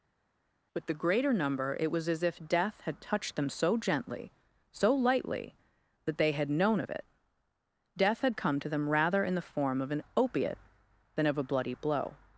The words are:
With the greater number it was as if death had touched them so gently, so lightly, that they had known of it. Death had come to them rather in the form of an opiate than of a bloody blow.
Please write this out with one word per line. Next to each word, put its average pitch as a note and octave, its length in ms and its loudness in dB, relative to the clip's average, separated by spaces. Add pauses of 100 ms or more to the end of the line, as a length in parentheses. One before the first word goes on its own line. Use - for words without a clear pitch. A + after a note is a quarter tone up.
(720)
With - 120 -4
the E3 80 -2
greater G3+ 380 2
number C#3 480 0
it D#3 100 0
was D#3+ 180 -2
as D#3+ 140 0
if E3+ 240 -2
death F3+ 380 0
had D3+ 160 -6
touched - 360 -4
them C#3+ 120 0
so F3+ 280 0
gently, - 540 -4 (400)
so A#3 240 2
lightly, B3+ 600 0 (500)
that D3+ 140 -4
they D#3 140 4
had D3 180 -2
known F#3 280 2
of A#2 120 -4
it. - 140 -8 (920)
Death G#3 240 2
had C4 160 0
come C#3+ 220 0
to D3+ 100 -6
them D3 200 0
rather E3+ 360 2
in F#3 100 0
the F3 60 0
form C3+ 400 -2
of C3+ 100 -4
an D3 120 -2 (140)
opiate - 420 0 (560)
than D3+ 120 2
of D3 120 2
a C#3+ 40 -2
bloody C3 320 -2
blow. C#3+ 400 -2 (220)